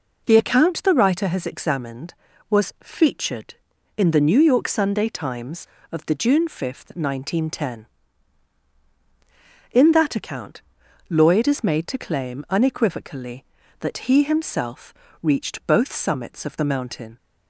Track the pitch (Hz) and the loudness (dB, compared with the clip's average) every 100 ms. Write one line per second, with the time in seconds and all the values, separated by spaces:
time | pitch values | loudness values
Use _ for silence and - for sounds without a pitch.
0 | _ _ - 220 - 247 339 339 392 302 | _ _ 4 4 4 2 4 2 0 4
1 | 196 180 185 180 170 - - 135 120 117 | 2 2 -2 -2 -4 -6 -4 -2 -4 -12
2 | 165 _ _ _ _ 208 202 _ - - | -14 _ _ _ _ 0 0 _ -20 2
3 | 302 - - 117 - - _ _ _ - | 2 2 -8 -8 -10 -20 _ _ _ 0
4 | 180 151 147 226 320 254 - - 202 202 | 2 4 4 4 4 2 -2 -4 -2 -2
5 | 220 - 143 120 123 165 - _ _ 165 | -4 -4 -6 -6 -10 -12 -14 _ _ -10
6 | - 151 226 294 330 - 127 127 _ 175 | -4 -2 2 2 0 -4 -8 -8 _ -6
7 | 147 135 135 165 160 - 139 117 110 _ | -4 -4 -4 -4 -4 -4 -6 -6 -16 _
8 | _ _ _ _ _ _ _ _ _ _ | _ _ _ _ _ _ _ _ _ _
9 | _ _ _ _ _ _ _ 233 311 320 | _ _ _ _ _ _ _ 4 6 6
10 | 311 208 - 131 104 - _ _ _ _ | 2 -4 -6 -10 -10 -18 _ _ _ _
11 | _ 160 156 190 262 285 196 156 170 262 | _ 4 6 6 2 0 0 -2 -4 -10
12 | - 147 127 123 - 196 262 - 208 - | -4 -6 -4 -10 -4 0 0 2 -2 -2
13 | - 135 123 123 _ _ _ _ 156 - | -10 -12 -10 -12 _ _ _ _ -8 -6
14 | - 269 285 311 - 170 123 123 - _ | 2 2 4 0 -2 -6 -6 -10 -20 _
15 | _ _ 160 135 - - - 160 262 - | _ _ 0 0 -2 -10 0 0 0 -4
16 | - 135 123 - 147 - 147 135 123 - | -4 -4 -8 -10 -10 -4 -2 -2 -6 -10
17 | 113 113 _ _ | -14 -16 _ _